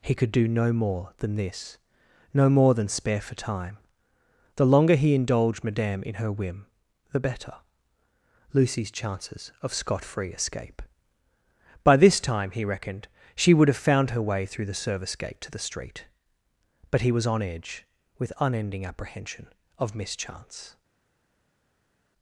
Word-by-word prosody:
He 135 - -1
could 125 -3 0
do 115 0 +3
no 115 +1 +1
more 100 -5 -3
than 105 -2 -4
this 100 -4 -7 0.6
no 140 -1 +6
more 135 -1 +7
than 110 -4 -2
spare 105 0 -2
for 125 +5 -13
time: 105 -4 -7 0.8
the 140 - +3
longer 150 +6 +7
he 150 0 +3
indulged 115 -5 +2
madame 105 -3 -3
in 115 - -8
her 110 -1 -4
whim, 100 -1 -8 0.4
the 140 - 0
better 130 -1 -6 1.0
Lucy's 120 -5 +1
chances 100 -3 -9
of - - -6
scot - - -3
free - - -7
escape. - - -6 1.0
By 140 -2 +9
this 195 +4 +8
time, 100 -7 -3
he 110 +2 -5
reckoned, 100 0 -7 0.3
she 175 -1 +7
would 155 -2 +7
have 140 - +3
found 135 -4 +3
her 115 -1 -2
way 100 -3 -2
through 105 +1 -8
the 100 -2 -5
service 95 -5 -5
gate - - -10
to - - -12
the - - -11
street. - - -9 0.9
But - - +2
he 125 0 +2
was 120 0 0
on 110 -1 0
edge 85 -4 -9 0.3
with 125 - -5
unending 105 -8 -2
apprehension 90 - -12 0.3
of - - -4
mischance. - - -10
115 Hz, 155 wpm, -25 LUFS, 100-130 Hz, 1.0 s, By